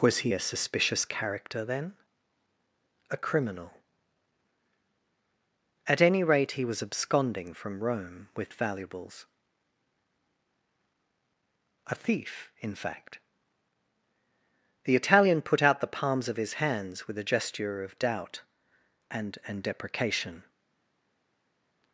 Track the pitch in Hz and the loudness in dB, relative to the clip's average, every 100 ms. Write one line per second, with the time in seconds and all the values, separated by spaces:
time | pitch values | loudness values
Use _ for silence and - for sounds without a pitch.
0 | 123 - 123 92 - - - - - - | 4 4 -2 -2 -4 -4 -4 0 0 0
1 | - - 107 101 - 117 110 131 170 202 | -4 -4 -4 -6 -8 -8 -4 -4 -6 -12
2 | _ _ _ _ _ _ _ _ _ _ | _ _ _ _ _ _ _ _ _ _
3 | _ - - 160 120 90 85 - _ _ | _ -6 0 0 0 -6 -14 -20 _ _
4 | _ _ _ _ _ _ _ _ _ _ | _ _ _ _ _ _ _ _ _ _
5 | _ _ _ _ _ _ _ _ - 143 | _ _ _ _ _ _ _ _ 0 6
6 | 170 190 170 143 139 - 120 107 107 - | 6 6 4 4 2 -2 -2 -2 -6 -6
7 | - 147 131 98 87 82 107 98 113 117 | 2 2 2 -2 -8 -10 -10 -4 -2 -2
8 | 90 90 101 - 101 - 110 98 90 92 | -6 -14 -12 -8 -8 -4 -4 -4 -8 -10
9 | 87 - - _ _ _ _ _ _ _ | -12 -18 -20 _ _ _ _ _ _ _
10 | _ _ _ _ _ _ _ _ _ _ | _ _ _ _ _ _ _ _ _ _
11 | _ _ _ _ _ _ _ _ - - | _ _ _ _ _ _ _ _ -8 -4
12 | - 196 101 - - _ 113 98 87 76 | 0 -2 -2 -14 -18 _ -8 -6 -8 -8
13 | - - _ _ _ _ _ _ _ _ | -16 -20 _ _ _ _ _ _ _ _
14 | _ _ _ _ _ _ _ _ - 127 | _ _ _ _ _ _ _ _ 2 4
15 | - 196 196 165 - 151 143 139 - - | 8 8 8 4 4 6 6 4 -2 -2
16 | 139 131 120 110 107 - 151 113 95 90 | 0 0 0 -2 -4 0 0 0 -4 -8
17 | - 104 101 117 - - 104 98 95 - | -8 -8 0 -2 -2 -4 -4 -4 -8 -2
18 | 123 107 85 - - _ _ _ _ _ | 0 0 -6 -14 -18 _ _ _ _ _
19 | _ 117 104 - - 104 104 - 101 - | _ -6 -6 -8 -8 -6 -4 -6 -8 -2
20 | 117 - 98 82 - _ _ _ _ _ | 0 0 -4 -12 -20 _ _ _ _ _
21 | _ _ _ _ _ _ _ _ _ | _ _ _ _ _ _ _ _ _